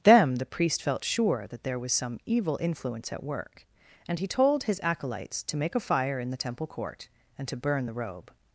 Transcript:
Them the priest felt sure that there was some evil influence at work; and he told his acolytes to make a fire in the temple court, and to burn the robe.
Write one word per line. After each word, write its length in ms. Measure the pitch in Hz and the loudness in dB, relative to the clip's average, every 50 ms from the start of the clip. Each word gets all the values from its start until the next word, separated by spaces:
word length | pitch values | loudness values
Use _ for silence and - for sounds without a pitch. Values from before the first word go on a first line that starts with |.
| _ | _
Them 340 | 202 233 233 170 131 127 | 10 10 10 10 4 2
the 100 | 120 127 | 0 -2
priest 340 | _ - - 170 160 - - | _ 0 0 0 0 0 0
felt 220 | - 147 131 - - | -2 -2 -2 -2 -2
sure 420 | - - - 233 202 139 110 104 - | -2 0 2 2 2 2 0 -2 -10
that 140 | - 117 - | -12 -8 -4
there 140 | 131 127 | -4 -4
was 140 | 123 123 127 | -4 -2 -2
some 280 | - - 131 123 120 - _ | -2 -2 -2 -4 -6 -8 _
evil 320 | - 226 240 202 165 143 - | 0 0 0 2 0 -2 0
influence 500 | - 170 160 - - 127 117 113 120 - | 0 -2 -2 -2 -4 -6 -6 -4 -8 -8
at 100 | - - | -8 -8
work; 440 | - 143 143 107 - - _ - - _ _ _ - - - - _ | -6 -6 -6 -6 -8 -10 _ -20 -20 _ _ _ -20 -20 -20 -18 _
and 100 | - 175 | -4 -2
he 100 | 156 185 | -2 -2
told 360 | 185 - 254 262 277 294 277 - | -2 2 4 4 4 4 2 0
his 160 | - 196 - | -2 -2 0
acolytes 640 | - 165 170 - - 131 113 95 98 - - - - | 0 -2 -2 -2 -4 -6 -6 -6 -8 -8 -10 -8 -8
to 140 | - - | -4 -2
make 180 | 147 147 170 - | -2 -2 0 -2
a 40 | 240 | -4
fire 420 | - - 170 135 131 139 139 131 | 0 2 0 2 2 0 -2 -4
in 80 | 120 123 | -4 -4
the 80 | 131 | -6
temple 300 | - - 127 120 - 160 | -4 -6 -6 -4 -6 -8
court, 420 | - - - 107 78 - _ - _ _ _ _ _ _ | -8 -6 -6 -6 -8 -8 _ -20 _ _ _ _ _ _
and 120 | - 135 - | -10 -8 -8
to 80 | 151 | -6
burn 320 | 123 - 147 143 139 127 | -4 -2 0 0 0 -2
the 80 | 120 110 | -4 -4
robe. 360 | 120 117 104 90 90 - - - _ _ _ | -6 -6 -6 -8 -12 -14 -18 -20 _ _ _